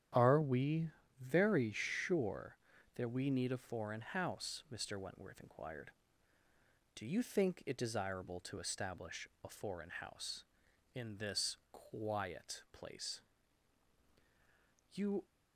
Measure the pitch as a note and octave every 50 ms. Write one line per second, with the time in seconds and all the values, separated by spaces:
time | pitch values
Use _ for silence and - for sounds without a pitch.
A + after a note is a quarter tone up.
0 | _ _ - B2+ A#2+ B2 C#3+ D#3 D#3 C3+ B2+ B2 C3+ C#3+ D#3 D#3+ E3 D#3 - -
1 | - _ _ - B2+ B2+ D3 E3+ G3+ A3 G#3 D3 A#2+ G#2+ G2+ - - - - -
2 | - - F#3 E3 A#2+ G2 - B1+ - - - _ _ - - - - - _ -
3 | B2 A#2 A#2+ B2+ C3 C#3+ C3+ B2+ B2+ B2 C3 B2 - - A#2+ A2+ G#2+ G#2+ G#2+ A2
4 | A2 - - F#3+ F3+ C#3+ G2 - - - - - - - - G#2 - - G#2 G2
5 | F#2+ F2+ - - F#2 - - - - - - - - D#2 D#2+ D2 C#2 - - _
6 | _ _ _ _ _ _ _ _ _ _ _ _ _ _ _ _ _ _ _ -
7 | G#2+ A2 F3 A#3 A#3+ - - G#3+ G3 F#3 F3 - - - C3 - B2 A2+ G#2+ G#2+
8 | F#2+ G2 F#2+ F#2 F2+ F2+ F2+ F2+ - - - F2+ E2+ - - - G#2 F#2+ F#2 -
9 | E2+ E2+ - - - - _ _ - - - - - G#2+ F#2 E2+ D2+ F2 - -
10 | - - - - - - - - - _ _ _ _ - _ _ _ _ _ B2+
11 | A#2+ A2 G#2 G2 A2 G2+ F#2+ - - - - - _ _ - - - - - A2+
12 | A2 G#2+ G#2+ G#2 G2 F#2 D#2+ - - - - - - _ - - - - - -
13 | - - - - - _ _ _ _ _ _ _ _ _ _ _ _ _ _ _
14 | _ _ _ - _ _ _ _ _ - _ _ _ _ _ _ _ _ - F#3
15 | G3+ G3+ G3 G3+ - _ _ _ _ _ _